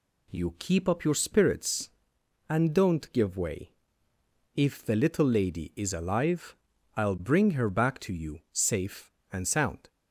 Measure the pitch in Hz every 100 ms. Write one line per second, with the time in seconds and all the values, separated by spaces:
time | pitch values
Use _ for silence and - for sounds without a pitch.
0 | _ _ _ 87 87 - - 180 185 170
1 | 151 147 - 220 160 - - - - _
2 | _ _ _ _ _ 160 165 151 190 160
3 | - 123 101 95 82 73 - _ _ _
4 | _ _ _ _ _ - 143 - - 110
5 | 156 - 143 113 92 85 78 - 101 82
6 | 87 107 156 175 - - _ _ _ -
7 | 104 90 92 165 214 143 113 95 123 -
8 | - 87 78 73 _ - - 110 95 -
9 | - _ _ 95 92 156 131 - _ _
10 | _